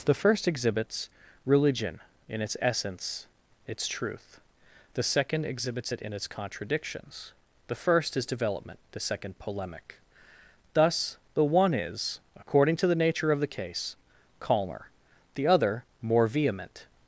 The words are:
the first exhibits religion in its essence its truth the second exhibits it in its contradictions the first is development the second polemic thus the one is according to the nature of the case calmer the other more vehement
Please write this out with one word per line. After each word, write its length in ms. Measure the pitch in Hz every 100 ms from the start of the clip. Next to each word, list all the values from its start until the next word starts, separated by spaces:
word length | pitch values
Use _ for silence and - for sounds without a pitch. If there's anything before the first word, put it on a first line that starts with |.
the 80 | -
first 320 | 139 202 214 -
exhibits 640 | 143 117 107 110 - - _ - _
religion 540 | 131 143 147 120 101 - - _ -
in 140 | 110
its 160 | 107 -
essence 680 | 127 - 101 90 - - - _ _ _ -
its 200 | 110 -
truth 520 | - 110 - - - _ _ _ - _
the 80 | -
second 420 | - 147 135 156
exhibits 480 | 151 123 123 120 -
it 100 | 117
in 120 | 107
its 160 | 104 -
contradictions 1040 | - 101 - 104 151 - - - - - _ _ _ -
the 80 |
first 400 | 120 - 170 151
is 100 | 135
development 540 | - 120 110 98 90 - _
the 80 | 107
second 380 | - 101 101 -
polemic 580 | - 101 90 78 - - _ _ - - - _ _
thus 440 | - 160 - - - _
the 80 | -
one 320 | 147 170 190
is 460 | 127 82 107 - - _ -
according 380 | - 143 143 165
to 100 | 180
the 80 |
nature 380 | 170 165 - 156
of 80 | 147
the 60 | 143
case 500 | - 90 - - - _ _ _ _
calmer 500 | - 113 92 62 - _ _ _ _
the 140 | - 143
other 340 | 180 110 113 - _
more 280 | 113 117 113
vehement 560 | 135 143 98 92 - - _